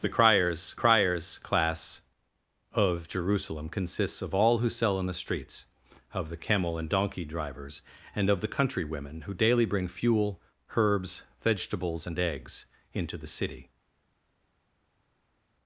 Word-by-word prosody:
"The - - 0
criers 95 -7 +5
criers' 95 -7 +4
class 80 0 0 0.7
of 85 -5 +1
Jerusalem 85 -4 -2
consists 90 -1 -1
of - - -6
all 115 +4 +5
who 120 0 +1
sell 100 -4 +1
in 95 - -2
the 90 - -2
streets, 90 +1 -4 0.4
of 80 - -4
the 85 - -8
camel 85 -3 +1
and 80 -1 -5
donkey 95 -2 0
drivers, 75 -2 -7 0.3
and 100 -1 +2
of 100 - +2
the 110 - -1
country 135 - 0
women 75 +1 -8
who 100 - -7
daily 115 +4 +4
bring 95 -3 -1
fuel, 105 +1 +1 0.3
herbs, 100 -4 +2 0.2
vegetables, 90 -6 -1
and 85 - -5
eggs, 85 -6 -3 0.3
into - - -4
the - - -11
city. - - -3
90 Hz, 140 wpm, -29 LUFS, 80-105 Hz, 0.7 s, criers